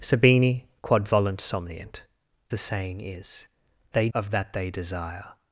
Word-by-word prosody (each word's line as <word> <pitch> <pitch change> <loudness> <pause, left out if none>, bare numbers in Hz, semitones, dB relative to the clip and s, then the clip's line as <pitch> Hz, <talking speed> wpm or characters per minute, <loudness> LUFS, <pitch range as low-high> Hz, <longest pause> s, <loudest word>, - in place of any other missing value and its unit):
Sabini 125 -1 +5 0.2
quod 105 -1 +2
volunt 100 -2 +2
somniant, 85 -5 -4 0.5
the - - -4
saying 95 -2 +1
is, 95 -2 -9 0.4
they 110 0 +2
of 110 -3 -3
that 100 -4 -2
they 95 -2 -4
desire. 90 -1 -9
100 Hz, 130 wpm, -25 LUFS, 90-115 Hz, 0.5 s, Sabini